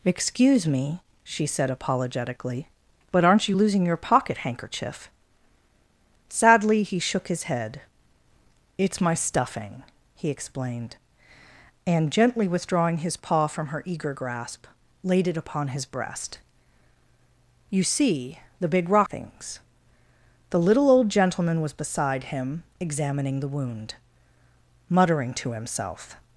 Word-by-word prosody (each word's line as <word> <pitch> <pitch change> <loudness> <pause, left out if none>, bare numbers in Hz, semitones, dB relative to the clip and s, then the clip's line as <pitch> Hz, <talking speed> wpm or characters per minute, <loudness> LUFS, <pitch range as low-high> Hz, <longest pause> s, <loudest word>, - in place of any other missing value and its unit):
"Excuse 250 +6 +4
me," 150 +4 -2 0.2
she 155 - -4
said 135 -2 -1
apologetically, 125 +1 -4 0.4
"but 180 -1 +4
aren't 190 +6 +7
you 200 - +1
losing 200 -1 +3
your 170 -1 +1
pocket 245 - +2
handkerchief?" - - -8 1.2
Sadly 220 -2 +6
he 190 -2 -4
shook 185 +2 -2
his 175 -3 -3
head. 110 -2 -5 1.0
"It's 195 +1 -1
my 170 -2 +3
stuffing," 125 -4 -3 0.3
he 165 - -5
explained. 125 -4 -7 0.9
And 160 -4 +1
gently 230 -2 +4
withdrawing 175 -1 0
his 165 0 -3
paw 155 -3 +1
from 155 -1 -7
her 150 -1 -7
eager 155 -5 -5
grasp, 120 -2 -8 0.4
laid 185 0 +2
it 175 -2 -2
upon 150 -3 -5
his 135 0 -5
breast. - - -8 1.3
"You 190 -2 +1
see, 165 - +1 0.2
the 175 - -1
Big 180 0 +1
Rock" 210 0 +5
things - - -12 0.9
The 180 - +3
little 220 +11 +5
old 255 -4 +6
gentleman 180 -4 +2
was 155 -2 -4
beside 135 -3 -3
him, 140 +5 -6 0.2
examining 140 -4 -3
the 145 - -4
wound; 125 -6 -7 0.9
muttering 165 -8 +3
to 125 -3 -4
himself. 115 +2 -7
165 Hz, 125 wpm, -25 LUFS, 135-185 Hz, 1.3 s, aren't